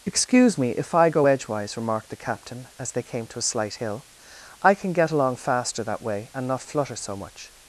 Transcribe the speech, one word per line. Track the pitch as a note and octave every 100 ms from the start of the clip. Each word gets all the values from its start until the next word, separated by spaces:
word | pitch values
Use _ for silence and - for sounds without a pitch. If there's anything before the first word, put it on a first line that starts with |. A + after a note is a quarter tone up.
"Excuse | - - - B3+ B3 F3
me | B2
if | - C#3+
I | E3+ E3+
go | D#3+
edgewise," | C#3 C3+ - G#2+ G#2 -
remarked | A2+ A2 -
the | G#2+
Captain | - G#2+ - B2 B2+ -
as | B2+
they | B2+
came | - A#2+ A2
to | A#2+
a |
slight | - A#2 G#2+
hill. | - A2+ G#2 - - - - - -
"I | F#3
can | G3+ F#3+
get | E3+ D#3+
along | D#3 C3 B2
faster | - B2 A#2+ -
that | A2 G#2
way | A2+ G2+ A#2
and | C3+ B2+
not | C3
flutter | - D3 C3 A2+
so | -
much." | G2 F#2 - - -